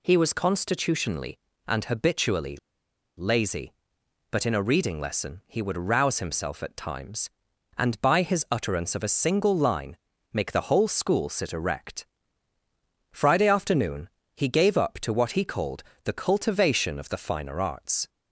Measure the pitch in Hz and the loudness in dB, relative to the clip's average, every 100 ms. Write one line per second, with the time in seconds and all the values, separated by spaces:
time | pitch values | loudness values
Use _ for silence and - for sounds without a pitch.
0 | - 180 160 - 180 196 - 175 - 160 | 4 4 4 2 0 0 -2 -2 0 0
1 | - 80 64 - _ _ - 110 - 117 | -2 -4 -6 -12 _ _ -4 -4 -2 0
2 | 160 - - 90 69 71 _ _ _ _ | 0 2 0 0 -2 -10 _ _ _ _
3 | _ - 95 117 104 82 65 _ _ _ | _ -6 0 2 2 -4 -10 _ _ _
4 | _ _ _ 107 120 110 98 160 123 78 | _ _ _ -2 0 0 2 2 0 -4
5 | 71 - 73 87 _ 117 98 87 90 120 | -4 -6 -6 -10 _ -6 -4 -4 0 2
6 | 139 - 87 - 73 73 - - - 67 | 2 0 -4 -4 -6 -6 -10 -8 -8 -8
7 | 69 107 - _ _ _ _ - 123 113 | -10 -10 -10 _ _ _ _ -2 -2 2
8 | 131 165 175 175 - 117 - 90 87 95 | 2 2 2 -2 -2 -4 -2 -2 -2 -4
9 | 104 - 165 196 202 185 135 85 69 - | -2 -2 0 2 2 2 2 0 -6 -16
10 | _ _ _ 110 101 95 - 165 214 - | _ _ _ -4 0 -2 2 2 4 0
11 | - 135 71 - 78 82 87 73 - - | 0 0 0 -6 -6 -2 -2 -4 -8 -16
12 | - _ _ _ _ _ _ _ _ _ | -18 _ _ _ _ _ _ _ _ _
13 | _ - 143 180 208 202 - 165 90 71 | _ 2 4 6 4 2 2 2 2 -2
14 | 87 _ _ - 135 151 190 180 98 - | -12 _ _ -4 0 4 4 4 0 -2
15 | - 110 120 - 165 - 73 65 - _ | -2 0 2 0 -2 -2 -4 -6 -14 _
16 | - - - 196 - 190 180 - - 71 | -6 -4 0 2 2 2 4 4 -2 -4
17 | - 92 - 80 69 76 92 69 - - | -6 -6 -4 -4 -4 -2 -4 -4 -6 -6
18 | - _ _ | -6 _ _